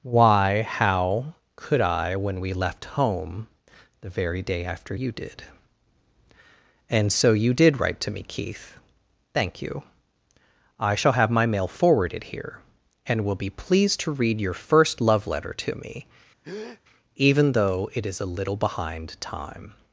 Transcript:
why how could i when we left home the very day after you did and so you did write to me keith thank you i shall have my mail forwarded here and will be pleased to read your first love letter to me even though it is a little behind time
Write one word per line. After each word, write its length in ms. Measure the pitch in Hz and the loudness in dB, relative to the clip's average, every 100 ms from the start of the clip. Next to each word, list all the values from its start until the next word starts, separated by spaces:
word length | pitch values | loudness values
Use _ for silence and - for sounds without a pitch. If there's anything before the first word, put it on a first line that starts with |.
why 600 | 127 117 113 104 98 104 | 2 6 8 8 4 2
how 720 | 113 - 107 92 90 107 147 - _ | -2 0 2 2 0 -2 -4 -14 _
could 260 | - - 143 | -20 -2 0
i 340 | 92 85 85 | 2 0 -2
when 240 | 95 101 92 | -2 -4 -4
we 140 | 92 | -4
left 420 | 92 90 - - | -2 -4 -6 -8
home 520 | - 131 92 85 95 110 _ _ - _ _ | -2 0 0 -6 -10 -12 _ _ -20 _ _
the 80 | 101 | -10
very 320 | 92 87 90 | -4 -2 -2
day 240 | 95 87 | -4 -4
after 300 | 87 87 - | -4 -8 -8
you 200 | 101 127 | -6 -6
did 340 | - - - - - _ _ _ _ _ _ _ _ _ _ _ _ _ | -6 -12 -14 -20 -20 _ _ _ _ _ _ _ _ _ _ _ _ _
and 240 | 113 104 | 0 2
so 220 | - 123 | 4 4
you 220 | 107 117 | 4 2
did 240 | 123 160 135 | 6 4 4
write 200 | 87 - | -4 -2
to 100 | - | -6
me 120 | 98 | -8
keith 540 | - - 92 - - - _ _ _ _ _ | -10 -8 -8 -10 -18 -20 _ _ _ _ _
thank 280 | 143 92 - | -4 -4 -6
you 220 | - - - _ _ _ _ _ _ _ _ - | -10 -10 -12 _ _ _ _ _ _ _ _ -4
i 160 | 104 | -2
shall 180 | 104 143 | 2 2
have 180 | 123 110 | 4 4
my 160 | 117 117 | 4 2
mail 200 | 104 92 | 0 -2
forwarded 580 | - 175 135 87 87 | 2 4 4 2 -4
here 340 | - - - - _ _ _ _ - | -10 -12 -12 -14 _ _ _ _ -4
and 180 | 113 | -2
will 100 | 101 | 0
be 140 | 95 98 | -2 -6
pleased 500 | - - 185 202 - | -10 0 2 2 0
to 100 | - | -4
read 280 | 139 117 110 | 0 0 0
your 140 | 95 | -2
first 480 | 87 - 156 156 - | -4 4 4 4 2
love 260 | 110 107 - | 4 4 2
letter 260 | 76 - | -6 -6
to 220 | - - | -6 -6
me 300 | - - - - _ _ _ 151 202 226 233 _ _ _ | -8 -10 -14 -18 _ _ _ -14 -12 -14 -18 _ _ _
even 380 | - 139 139 147 | 0 2 4 2
though 380 | 123 98 92 101 | 2 0 0 -4
it 140 | - 104 | -6 -6
is 120 | 92 | -6
a 60 | |
little 320 | 95 90 98 104 | -6 -6 -6 -2
behind 640 | 107 - 82 82 82 - | -4 -2 -6 -8 -12 -14
time 540 | - 80 71 - - - _ | -12 -10 -10 -14 -18 -20 _